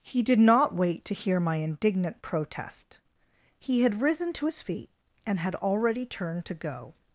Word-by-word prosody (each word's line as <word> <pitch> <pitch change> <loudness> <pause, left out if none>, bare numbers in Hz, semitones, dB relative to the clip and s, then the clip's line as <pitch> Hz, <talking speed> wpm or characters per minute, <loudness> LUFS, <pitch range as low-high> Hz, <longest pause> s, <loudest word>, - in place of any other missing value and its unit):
He 250 -2 -1
did 250 0 +4
not 230 +6 +7
wait 175 -2 -1
to - - -2
hear 190 -2 0
my 165 -2 0
indignant 170 +3 -1
protest. 155 -3 -6 0.6
He 255 -3 0
had 235 -3 +2
risen 325 +4 +1
to 300 -1 -2
his 310 0 -2
feet, - - -8 0.4
and 200 -4 -1
had 185 +2 -3
already 225 +5 0
turned 175 -7 -6
to 185 - -6
go. 150 -7 -9
200 Hz, 175 wpm, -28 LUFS, 170-245 Hz, 0.6 s, not